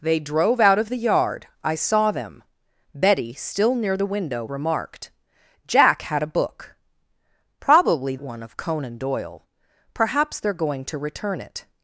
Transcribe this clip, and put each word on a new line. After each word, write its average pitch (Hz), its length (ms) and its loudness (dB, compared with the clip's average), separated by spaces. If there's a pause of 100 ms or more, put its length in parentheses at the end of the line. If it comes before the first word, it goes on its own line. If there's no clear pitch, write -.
"They 160 180 0
drove 156 400 0
out 202 200 6
of 214 100 -2
the 247 80 -4
yard; 180 500 0 (160)
I 156 120 0
saw 214 360 0
them," 113 320 -8 (520)
Betty, 143 380 2
still 226 420 0
near 208 200 0
the 190 100 0
window, 165 400 -4
remarked. 139 680 -4 (560)
"Jack 240 360 4
had 151 200 -2
a 156 40 -2
book. - 500 -4 (840)
Probably 180 600 4
one 120 200 -10
of 113 160 -14
Conan 143 420 -4
Doyle. 110 440 -4 (500)
Perhaps 262 460 -2
they're 208 140 -2
going 147 320 -4
to - 120 -8
return 151 440 -6
it." - 240 -14 (180)